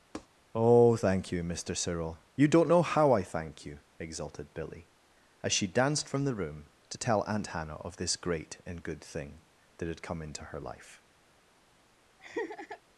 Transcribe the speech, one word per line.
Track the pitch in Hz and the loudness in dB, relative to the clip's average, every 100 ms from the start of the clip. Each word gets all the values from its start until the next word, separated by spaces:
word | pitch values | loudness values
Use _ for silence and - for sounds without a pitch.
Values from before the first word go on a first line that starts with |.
| _ - _ _ _ | _ -16 _ _ _
"Oh, | 113 117 120 120 | 2 8 10 8
thank | 113 101 95 - | 6 2 2 -2
you, | 90 | -4
Mister | 85 85 - | -4 -6 -6
Cyril | 90 - 85 80 82 _ - | -4 -4 -4 -6 -10 _ 2
you | 147 | 6
don't | 165 151 | 6 6
know | 170 | 4
how | 160 151 151 | 4 4 4
I | 117 | 4
thank | 87 82 78 - | 2 -6 -8 -12
you!" | 76 71 _ _ | -14 -16 _ _
exulted | 82 80 73 - 73 | -12 -8 -10 -10 -12
Billy, | - 76 - - _ _ _ _ _ | -10 -10 -12 -20 _ _ _ _ _
as | 98 | -2
she | - 98 | -2 0
danced | 120 135 151 - | 2 2 0 -4
from | 139 | -4
the | 139 110 | -2 -4
room | 78 76 73 _ _ | -6 -8 -16 _ _
to | - | -6
tell | - 104 | 0 2
Aunt | - 107 92 | 2 -4 -4
Hannah | 85 78 76 | -6 -8 -8
of | 90 - | -10 -6
this | 90 | -6
great | - 90 82 - - | -4 -2 -4 -4 -14
and | - 85 | -12 -10
good | 85 78 | -10 -10
thing | - 82 71 73 _ _ _ - | -10 -12 -12 -16 _ _ _ -10
that | 85 | -8
had | 82 | -8
come | - 85 | -8 -10
into | 78 71 | -10 -14
her | - 78 | -12 -12
life. | 64 - - - _ _ _ _ _ _ _ _ _ _ _ _ - - 392 320 359 - _ | -12 -14 -20 -20 _ _ _ _ _ _ _ _ _ _ _ _ -10 -8 -8 -10 -14 -16 _